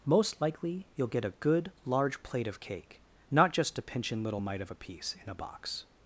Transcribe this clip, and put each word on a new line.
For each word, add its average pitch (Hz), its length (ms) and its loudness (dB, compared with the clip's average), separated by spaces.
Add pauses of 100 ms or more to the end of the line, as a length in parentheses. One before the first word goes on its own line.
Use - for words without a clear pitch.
Most 190 360 4
likely 170 540 -2
you'll 131 120 0
get 113 180 0
a 101 100 -2
good, 165 360 2 (140)
large 135 380 0
plate 120 240 -4
of 101 120 -8
cake, - 440 -10 (260)
not 160 220 6
just - 260 0
a - 60 -4
pinchin' 113 400 -4
little 107 160 -2
mite 98 240 -2
of 95 100 -8
a 90 40 -10
piece - 480 -10
in - 60 -10
a 95 60 -8
box. - 520 -10 (200)